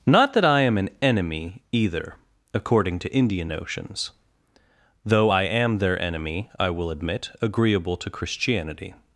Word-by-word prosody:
Not 275 +1 +7
that 225 -7 +5
I 145 -2 +6
am 120 -6 +3
an 95 0 -2
enemy, 85 -10 0
either, 110 -7 -1 0.4
according 95 -6 +1
to - - -8
Indian 100 -11 +1
notions; 80 0 -6 0.9
though 110 0 +5
I 95 -2 +4
am 115 +1 +1
their 95 -2 +1
enemy, 85 +3 -5
I 95 - +2
will 85 -1 -4
admit, 75 - -5
agreeable 105 -6 +1
to - - -9
Christianity." 85 - -3
95 Hz, 145 wpm, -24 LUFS, 85-115 Hz, 0.9 s, Not